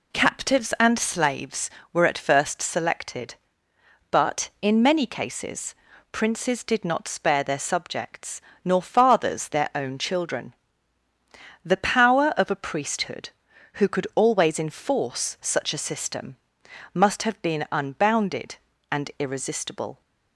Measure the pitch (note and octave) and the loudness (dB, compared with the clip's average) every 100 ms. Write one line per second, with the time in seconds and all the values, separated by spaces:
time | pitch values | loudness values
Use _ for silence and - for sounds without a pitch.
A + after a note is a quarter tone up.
0 | _ - E3 - - C4+ A3+ - A#3 A#3 | _ 0 0 0 0 0 0 2 2 4
1 | - F3 D3 C3+ C3+ - - - - E3+ | -2 0 0 0 -8 -8 -8 -10 -4 2
2 | E3+ - - C#3+ D3+ - - F3 E3 - | 2 2 4 4 4 -4 -4 -2 -2 -4
3 | - B2 A#2 - _ _ _ _ _ _ | -6 -10 -12 -16 _ _ _ _ _ _
4 | _ D#3 D3+ - - _ G3+ A3 B3+ D#4+ | _ 2 2 -2 -10 _ 2 4 4 4
5 | B3+ - B2 - - - - - _ - | 0 -4 -8 -6 -8 -8 -10 -14 _ -20
6 | _ - A3 A3+ - B3 - A3 F3+ D#3+ | _ -2 -2 0 -4 -4 -2 -2 -2 -4
7 | - - E3+ C#3+ C#3 C#3 - F3+ - B2+ | -6 -2 0 0 0 -4 -2 -4 -4 -8
8 | A#2 - - - - _ F3+ F#3 - - | -8 -14 -14 -14 -16 _ 0 0 4 6
9 | B3+ A3+ G2 F2+ - D3+ - D3 C3+ C3 | 6 6 2 -4 -2 -2 -2 -4 -6 -6
10 | - F3+ E3+ B2+ A#2 _ _ _ _ _ | -4 -2 -2 -6 -8 _ _ _ _ _
11 | _ _ _ - - - D#3+ F#3 - B3+ | _ _ _ -20 -20 -20 -2 -2 2 4
12 | A#3+ C4 D4 - F#3+ G3 - D#3+ C#3 - | 6 6 2 0 0 -2 -4 -8 -6 -8
13 | - - - _ _ _ - - G3+ - | -8 -8 -14 _ _ _ -20 0 0 2
14 | - - A3 G3+ D#3+ D#3 D#3 - - C4 | -2 2 4 6 2 2 -6 -6 -2 -2
15 | B2 - - - - - - D3+ - D3 | -2 -4 -6 -6 -4 -2 -2 -6 -6 -6
16 | - A2+ C3 C3+ _ _ _ - - F3 | -6 -8 -10 -18 _ _ _ -20 -8 2
17 | G3+ - A3 - E3+ D#3 - D3+ C#3 C3+ | 2 2 -4 -2 -4 -2 -2 -4 -4 0
18 | G#3 A3+ G3 B2 - - _ _ _ C#3+ | 2 4 0 -4 -10 -18 _ _ _ -6
19 | C#3+ - C#3 C3+ - D3+ - - A2 C3+ | -6 -6 -4 -4 -6 -8 -8 -8 -8 -10
20 | _ _ _ | _ _ _